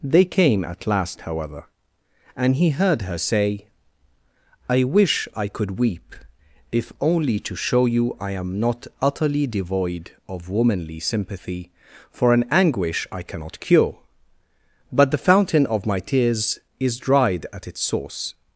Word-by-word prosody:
They 165 +7 +6
came 160 - +3
at 85 +4 -10
last, 100 -4 -1
however, 80 -3 -7 0.7
and 130 +1 +2
he 170 +4 +3
heard 160 - +1
her 90 -2 -5
say: 105 +2 0 1.0
"I 130 +1 +4
wish 195 +7 +3
I 105 -2 -2
could 100 -2 -5
weep, 110 -9 -2 0.6
if 120 0 -2
only 150 -8 +1
to - - -7
show 125 0 +2
you 120 0 +1
I 100 0 -5
am 95 0 -5
not 120 +1 -1
utterly 145 +1 +1
devoid 95 -6 -4 0.2
of 90 -1 -10
womanly 95 -7 0
sympathy 90 -2 -5 0.4
for 120 -1 +3
an 120 0 +3
anguish 135 - +2
I 90 -2 -7
cannot 80 -3 -11
cure. - - +3 0.9
But 140 -1 +5
the 150 - 0
fountain 180 -6 +4
of 110 -4 -3
my 100 -3 0
tears 115 0 +1 0.2
is 130 -3 -1
dried 130 - +2
at - - -13
its - - -10
source. - - -3
115 Hz, 145 wpm, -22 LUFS, 95-135 Hz, 1.0 s, They